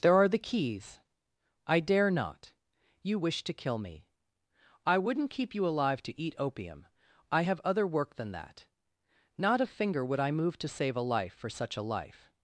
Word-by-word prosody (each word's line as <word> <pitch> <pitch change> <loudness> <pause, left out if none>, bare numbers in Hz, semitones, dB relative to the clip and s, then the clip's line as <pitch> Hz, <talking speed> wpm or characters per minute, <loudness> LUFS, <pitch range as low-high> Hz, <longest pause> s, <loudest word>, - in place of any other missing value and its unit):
There 175 +2 +9
are 195 +1 +9
the 225 +3 +2
keys!" 125 - -3 0.7
"I 160 +1 +6
dare 200 +4 +5
not." 140 - -3 0.5
"You 210 +2 0
wish 170 -3 0
to 175 - -4
kill 130 -6 -3
me!" 90 -8 -11 0.8
"I 180 +1 +5
wouldn't 260 +9 +1
keep 255 -2 -4
you 200 -3 +1
alive 135 -5 +1
to - - -9
eat 160 0 -3
opium. 95 - -6 0.4
I 160 +1 +5
have 185 -1 +1
other 195 +2 +3
work 155 -5 -1
than 110 -5 -8
that. 85 - -13 0.7
Not 225 +8 +3
a 260 - +4
finger 195 - -1
would 135 +1 -1
I 140 +1 +2
move 160 +2 0
to 155 - -3
save 135 -3 -2
a 125 - 0
life 115 -7 -1
for - - -9
such - - -5
a - - -4
life. - - -6
160 Hz, 195 wpm, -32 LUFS, 130-195 Hz, 0.8 s, There